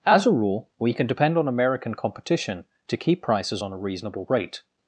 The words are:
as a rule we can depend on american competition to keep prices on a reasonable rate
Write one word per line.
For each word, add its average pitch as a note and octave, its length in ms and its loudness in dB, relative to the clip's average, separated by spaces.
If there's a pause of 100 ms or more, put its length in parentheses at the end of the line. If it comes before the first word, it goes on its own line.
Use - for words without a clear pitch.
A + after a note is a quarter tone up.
as G#3 200 6
a B3 60 6
rule G#2+ 380 0 (100)
we A#2 140 2
can C3+ 120 0
depend D3 320 2
on D#3 100 2
american B2+ 460 -2
competition G#2+ 720 -4 (220)
to A#2 100 -2
keep F3 240 0
prices G2+ 400 -2
on G2 140 -6
a F#2+ 40 -10
reasonable F#2+ 520 -6
rate A#2+ 320 -2 (260)